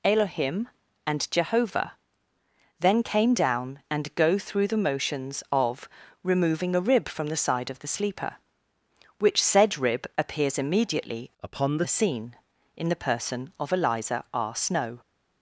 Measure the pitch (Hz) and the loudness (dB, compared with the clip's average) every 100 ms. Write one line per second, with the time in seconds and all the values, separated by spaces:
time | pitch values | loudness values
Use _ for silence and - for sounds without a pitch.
0 | 190 214 202 - 135 175 240 _ _ _ | 2 2 0 0 -2 -2 -6 _ _ _
1 | - 147 - 170 165 233 233 - - - | -4 -4 0 0 2 0 0 -2 -6 -10
2 | _ _ _ _ _ _ _ _ 175 220 | _ _ _ _ _ _ _ _ 2 2
3 | 226 214 233 226 139 120 127 139 _ 151 | 2 2 4 4 2 0 -4 -12 _ -4
4 | 143 - 160 196 - 202 202 220 175 139 | -4 2 2 2 -2 -2 0 0 0 0
5 | - 139 131 139 - 139 120 123 - - | -4 -4 -6 -10 -2 0 0 -2 -16 -20
6 | - _ 180 185 170 160 180 180 190 262 | -20 _ 0 2 2 2 0 0 4 2
7 | 151 - 151 156 - 123 127 131 - - | 2 -6 -4 -2 0 -2 -2 -10 -8 -4
8 | 202 - - - _ _ _ _ _ _ | -4 -4 -8 -10 _ _ _ _ _ _
9 | - _ 208 - - 196 214 151 127 120 | -20 _ 2 2 4 6 6 4 0 0
10 | - - 151 - 143 139 139 190 233 156 | -2 -4 -4 0 0 0 0 0 0 -2
11 | - 113 120 _ - - 139 151 180 - | -4 -10 -10 _ -14 -2 0 0 0 0
12 | 208 123 117 - _ _ _ - 165 170 | 0 0 -8 -16 _ _ _ -6 -2 -2
13 | - 117 - 123 135 - 143 185 143 113 | 0 -2 -2 -8 -8 -8 -2 2 2 0
14 | - 120 - 123 110 - - 170 117 120 | -2 -4 -4 -4 -4 -4 -2 -2 -4 -8
15 | _ _ _ _ | _ _ _ _